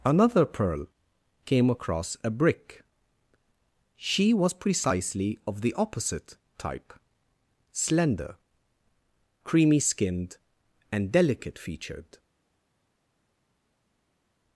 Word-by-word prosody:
Another 175 - +5
pearl 85 - -3 0.6
came 125 -2 +4
across 95 -8 -4
a 115 - -2
brick. 110 - -1 1.1
She 205 +4 +2
was 180 -5 +2
precisely 100 - -1
of 105 -1 -7
the 120 +1 0
opposite 215 +2 -4 0.2
type, - - -10 0.8
slender, 160 - 0 1.1
creamy 155 -2 +5
skinned, 90 -8 -1 0.5
and 100 -2 -3
delicate 175 -9 +1
featured. - - -12
125 Hz, 80 wpm, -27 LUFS, -, 1.1 s, Another